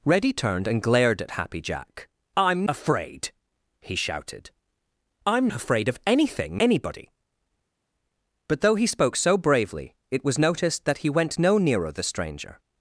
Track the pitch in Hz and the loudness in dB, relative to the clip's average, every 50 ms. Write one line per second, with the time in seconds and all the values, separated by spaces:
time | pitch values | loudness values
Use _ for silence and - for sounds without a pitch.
0 | _ 143 170 196 196 269 262 - - 107 92 90 95 110 117 113 - 117 120 123 | _ 2 2 4 2 0 -2 0 -2 0 0 0 0 0 -2 0 2 2 4 4
1 | 123 120 110 90 92 - - - 85 - - 85 78 - 80 67 - _ _ - | 4 4 2 0 -4 -8 -6 -6 -6 -6 -6 -8 -6 -6 -6 -8 -8 _ _ -20
2 | - _ _ _ _ _ _ - 196 180 180 180 196 208 - - - 165 139 98 | -20 _ _ _ _ _ _ 0 2 2 2 0 0 -2 -4 -2 -2 -2 -2 -2
3 | 80 73 71 - - - _ _ _ _ _ _ _ _ _ _ _ - 92 87 | -2 -8 -10 -12 -12 -12 _ _ _ _ _ _ _ _ _ _ _ -8 -6 -6
4 | - - 80 73 69 - - 50 50 - _ _ _ _ _ _ _ _ _ _ | -4 -4 -6 -6 -8 -12 -16 -16 -18 -20 _ _ _ _ _ _ _ _ _ _
5 | _ _ _ _ _ 202 220 247 262 226 - 120 - - 131 110 107 127 120 - | _ _ _ _ _ 0 0 2 2 0 -2 -4 -2 0 0 2 2 0 -4 -2
6 | _ 196 240 285 320 262 - - 85 73 82 - 226 247 233 139 - 85 76 - | _ 2 4 4 2 2 0 -6 -6 -4 0 0 2 2 2 2 0 -6 -10 -10
7 | - _ _ _ _ _ _ _ _ _ _ _ _ _ _ _ _ _ _ _ | -18 _ _ _ _ _ _ _ _ _ _ _ _ _ _ _ _ _ _ _
8 | _ _ _ _ _ _ _ _ _ - 156 - - 208 220 202 233 214 - - | _ _ _ _ _ _ _ _ _ -4 -2 2 2 2 4 4 0 -2 2 2
9 | 151 123 - - - 175 190 196 - 151 143 123 107 - - 76 67 - _ _ | 0 0 2 0 2 2 2 4 4 4 4 4 2 0 -6 -10 -10 -12 _ _
10 | _ _ 131 135 - 143 123 147 156 160 175 - 185 165 - - _ - 139 - | _ _ -4 -2 0 0 2 2 2 2 2 0 -2 -2 -2 -2 _ -4 -4 -2
11 | - 151 139 165 165 151 - - 170 185 208 214 185 151 120 98 85 78 76 - | -2 0 0 0 0 0 0 2 2 4 4 4 4 2 2 2 0 -4 -6 -6
12 | 90 - - - 87 78 73 73 - - - _ _ _ _ _ | -6 -4 -4 -4 -6 -6 -6 -10 -12 -14 -16 _ _ _ _ _